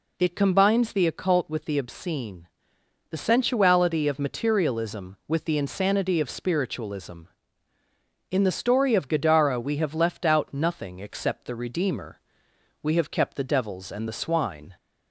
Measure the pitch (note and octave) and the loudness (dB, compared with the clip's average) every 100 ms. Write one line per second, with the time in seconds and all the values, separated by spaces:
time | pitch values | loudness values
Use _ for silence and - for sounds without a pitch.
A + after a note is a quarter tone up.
0 | _ _ F3+ - G3+ F#3 G3+ A#3 A#3 G3+ | _ _ -2 2 2 6 6 4 0 2
1 | E3+ - F#3+ F3+ - D#3 - C#3+ B2 - | 0 0 2 2 2 -6 -2 -2 -4 -8
2 | F#3 D3+ A2+ F2+ E2 _ _ _ _ _ | -6 -4 -4 -10 -16 _ _ _ _ _
3 | _ D#3 - A#3+ - A#3 F#3+ F3+ F3 D#3+ | _ -6 0 2 2 2 4 4 2 2
4 | D3 C3+ C#3 - A3+ G#3+ D#3 A2+ A2+ G#2 | 0 0 -4 -2 0 2 2 0 -4 -6
5 | F#2 G2 - D#3 - D3+ C#3+ - F#3+ G3+ | -10 -14 -4 -4 0 -2 -2 -2 0 0
6 | F#3 E3+ C#3 - - D#3+ C3 - G#2+ G2+ | 0 0 -2 -4 -2 0 -2 -6 -6 -8
7 | F2+ E2+ E2 _ _ _ _ _ _ _ | -8 -14 -16 _ _ _ _ _ _ _
8 | _ _ _ F#3 F#3+ - - C4 C4+ G#3+ | _ _ _ 2 2 2 2 2 4 2
9 | C3+ D3+ D#3 D#3+ D3 B2 A#2+ D3 D3+ D#3+ | 2 0 4 4 4 0 -2 -2 -2 0
10 | E3+ - E3 D#3 - C#3 E3 - F#2+ F#2 | 0 0 2 2 0 -2 -2 -2 -10 -10
11 | G2+ - C#3 - - A#2 A#2+ C#3 G3 A#2+ | -12 -4 -4 -4 -8 -6 -6 -2 -2 -2
12 | D#2 - _ _ _ _ _ _ D3+ E3 | -6 -16 _ _ _ _ _ _ 0 0
13 | D#3 - C#3+ - C3 C#3 A2 F#2+ F#2 G#2 | 0 -2 -2 -2 0 0 0 -8 -8 -6
14 | A2+ - - E3 A#2 D#2 D#2 - _ _ | -6 -6 -2 0 0 -6 -16 -20 _ _
15 | _ | _